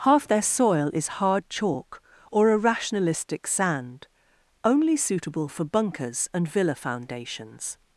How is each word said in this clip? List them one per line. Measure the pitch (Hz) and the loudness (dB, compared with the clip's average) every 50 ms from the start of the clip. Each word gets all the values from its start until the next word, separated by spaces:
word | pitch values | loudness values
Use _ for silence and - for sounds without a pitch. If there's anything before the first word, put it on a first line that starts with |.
Half | - 262 285 294 - | 6 6 4 4 4
their | - 214 214 | 2 0 2
soil | 208 - - - 254 220 180 151 147 147 - | 2 0 2 4 4 4 4 4 2 0 -2
is | 160 147 - - - | -2 -4 -4 -4 -2
hard | 202 190 190 202 - | 0 2 2 0 -2
chalk | _ - - 220 196 143 131 - _ - - _ _ - - - - | _ -6 -2 -2 -2 -2 -2 -6 _ -18 -20 _ _ -20 -20 -20 -2
or | - 214 214 220 | 2 4 6 6
a | 220 | 4
rationalistic | 214 208 233 226 - - - 220 202 185 165 160 - - - - - - | 4 2 2 0 0 -4 -4 0 0 2 2 0 -2 -4 -6 -8 -6 -4
sand, | - - - 190 180 156 135 123 123 123 131 - _ _ _ _ _ _ _ _ _ _ _ - | -4 -2 0 0 0 0 -2 -4 -10 -14 -16 -20 _ _ _ _ _ _ _ _ _ _ _ 0
only | 220 262 294 311 320 320 | 2 4 4 4 2 2
suitable | 294 - - 196 175 - 160 147 160 151 | 0 0 -2 -2 -2 -4 -4 -6 -6 -6
for | 143 - - 165 | -6 -4 -6 -4
bunkers | 147 - 214 220 196 - - 139 120 113 - - - - | 0 0 0 0 0 -4 -6 -8 -6 -4 -6 -6 -4 -2
and | 180 175 | -2 -2
villa | 151 - 208 190 165 139 | 0 0 0 0 0 0
foundations. | - - 139 123 120 123 123 123 120 117 - - - 113 110 113 117 - - - _ _ _ _ | -2 -4 -6 -6 -6 -8 -10 -10 -10 -10 -10 -12 -12 -12 -16 -14 -12 -12 -12 -12 _ _ _ _